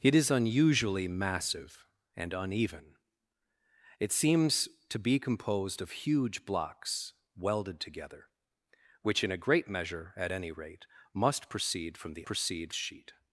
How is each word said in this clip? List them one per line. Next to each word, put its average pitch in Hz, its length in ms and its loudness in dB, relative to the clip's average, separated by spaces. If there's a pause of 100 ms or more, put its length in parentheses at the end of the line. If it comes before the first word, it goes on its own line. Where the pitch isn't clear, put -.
It 139 140 6
is 151 160 6
unusually 117 760 4
massive 90 760 -4 (300)
and 85 180 -6
uneven; 95 640 -2 (1000)
it 107 120 -2
seems 156 560 4 (220)
to - 80 -6
be 117 220 2
composed 104 600 -2
of 90 120 -8
huge 139 520 -2
blocks - 720 -4 (240)
welded 95 420 -2
together, 76 500 -12 (760)
which 107 200 2
in 101 80 0
a 87 120 -2
great 156 240 2
measure, 87 500 -6
at 90 140 -4
any 92 200 -4
rate, 78 360 -14 (260)
must 120 360 0
proceed 85 500 -4
from 80 160 -10
the 80 100 -12
proceed 82 500 -6
sheet. - 380 -10 (200)